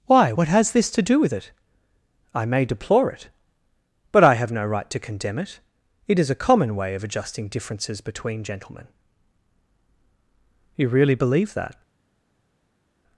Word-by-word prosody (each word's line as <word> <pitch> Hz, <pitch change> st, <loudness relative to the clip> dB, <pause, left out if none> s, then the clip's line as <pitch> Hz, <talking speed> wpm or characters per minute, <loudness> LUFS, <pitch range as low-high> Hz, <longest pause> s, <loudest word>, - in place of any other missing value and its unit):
"Why, 260 Hz, -2 st, +6 dB
what 170 Hz, -1 st, 0 dB
has 220 Hz, +4 st, +4 dB
this 235 Hz, -3 st, +3 dB
to 225 Hz, -, +1 dB
do 250 Hz, +5 st, +3 dB
with 310 Hz, -, +2 dB
it? -, -, -8 dB, 0.8 s
I -, -, -2 dB
may 130 Hz, +3 st, +1 dB
deplore -, -, +1 dB
it. -, -, -18 dB, 0.8 s
But -, -, +8 dB
I -, -, +9 dB
have 120 Hz, 0 st, -3 dB
no 115 Hz, -3 st, -4 dB
right 105 Hz, -1 st, -4 dB
to -, -, -4 dB
condemn 105 Hz, +1 st, -8 dB
it. 180 Hz, +4 st, -9 dB, 0.5 s
It 205 Hz, -3 st, +1 dB
is 160 Hz, -6 st, +2 dB
a 135 Hz, -, -4 dB
common 250 Hz, -, +4 dB
way 95 Hz, -1 st, -5 dB
of 95 Hz, -, -8 dB
adjusting 105 Hz, 0 st, -7 dB
differences 105 Hz, 0 st, -7 dB
between 110 Hz, 0 st, -8 dB
gentlemen." 100 Hz, -, -13 dB, 1.9 s
"You 135 Hz, -, 0 dB
really 135 Hz, +2 st, +4 dB
believe 140 Hz, -, 0 dB
that?" -, -, -7 dB
120 Hz, 155 wpm, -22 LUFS, 105-180 Hz, 1.9 s, I